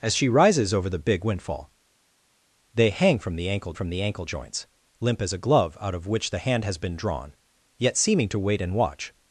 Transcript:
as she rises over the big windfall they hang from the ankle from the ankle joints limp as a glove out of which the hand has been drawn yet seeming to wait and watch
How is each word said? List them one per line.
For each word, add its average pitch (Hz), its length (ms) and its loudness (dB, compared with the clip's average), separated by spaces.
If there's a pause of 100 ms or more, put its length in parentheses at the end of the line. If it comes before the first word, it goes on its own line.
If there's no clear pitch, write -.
as 113 140 -2
she 139 140 2
rises 135 440 6
over 95 160 0
the 90 80 -2
big 87 260 0
windfall 90 460 -6 (1040)
they 113 140 6
hang 156 300 2
from 87 180 -4
the 87 140 -2
ankle 98 240 -4
from 90 180 -6
the 90 140 -2
ankle 101 240 -4
joints - 420 -10 (320)
limp 117 220 -2
as 92 100 -2
a 95 60 -6
glove 98 440 2
out 98 140 -4
of 87 140 -8
which 110 240 -2
the 90 80 -4
hand 120 240 0
has 98 140 -4
been 87 180 -6
drawn 76 400 -6 (420)
yet - 180 0
seeming 180 340 2
to 107 100 -2
wait 101 200 0
and 90 140 -2
watch 98 400 -2 (160)